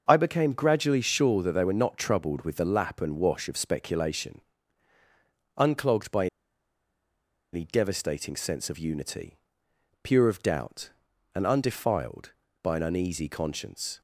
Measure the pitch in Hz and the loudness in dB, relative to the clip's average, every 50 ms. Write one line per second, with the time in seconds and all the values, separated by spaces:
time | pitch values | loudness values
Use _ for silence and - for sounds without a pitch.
0 | _ - 147 156 170 160 - 170 160 143 127 - 143 156 156 151 - 147 139 131 | _ 6 6 6 6 0 2 2 2 2 0 2 2 2 4 4 2 2 2 2
1 | 117 - - - 147 127 110 98 87 90 78 90 90 92 98 107 120 101 - - | 2 0 0 2 4 4 4 2 2 2 2 2 2 2 2 2 2 0 0 -6
2 | - - 107 90 - 78 73 67 - 82 71 - 85 90 101 104 92 - - - | 0 2 2 2 2 -2 -4 -4 -4 -6 -2 -2 0 2 2 0 0 -2 -4 -6
3 | 90 78 76 76 90 87 67 - - - 67 - - _ 82 - - - 87 82 | -4 -4 -2 2 2 2 2 0 -6 -8 -6 -8 -2 _ -4 -4 -2 -4 -2 -2
4 | 80 80 80 - - - - - _ _ _ _ _ _ _ _ _ _ _ _ | -2 -2 -4 -6 -8 -10 -14 -18 _ _ _ _ _ _ _ _ _ _ _ _
5 | _ _ _ _ _ _ _ _ _ _ _ - 139 151 147 - - 135 117 107 | _ _ _ _ _ _ _ _ _ _ _ 2 2 2 2 2 2 2 2 2
6 | - - - 104 92 92 _ _ _ _ _ _ _ _ _ _ _ _ _ _ | 0 -2 0 0 0 0 _ _ _ _ _ _ _ _ _ _ _ _ _ _
7 | _ _ _ _ _ _ _ _ _ _ - 85 82 - - 117 104 98 92 - | _ _ _ _ _ _ _ _ _ _ -10 -10 -8 -2 0 0 0 0 -2 -4
8 | - 80 73 73 - - 71 - - - 82 67 - - - 80 80 80 78 73 | -4 -4 -6 -6 -8 -10 -10 -8 -6 -6 -6 -6 -6 -8 -8 -6 -4 -4 -4 -4
9 | 67 - - - 82 82 _ _ _ _ _ _ _ _ _ _ _ _ _ _ | -6 -8 -10 -10 -12 -14 _ _ _ _ _ _ _ _ _ _ _ _ _ _
10 | _ - 131 127 120 113 98 - - 101 82 71 57 - - - - - _ _ | _ 2 4 6 6 4 2 2 0 0 0 0 -4 -8 -12 -16 -16 -16 _ _
11 | _ _ _ _ _ _ _ 92 98 98 135 139 127 127 - - - 117 104 80 | _ _ _ _ _ _ _ -2 0 2 2 2 0 -2 -4 -2 0 0 0 0
12 | 64 53 50 50 - - _ _ _ _ _ _ - 92 82 80 80 82 87 90 | -2 -6 -10 -14 -18 -20 _ _ _ _ _ _ -2 -2 -2 0 -2 -2 -2 -2
13 | 90 90 85 80 78 73 - - 80 78 71 - - 50 50 - - - - - | -2 -2 -4 -6 -6 -8 -4 -6 -6 -6 -6 -8 -12 -12 -12 -10 -10 -10 -10 -12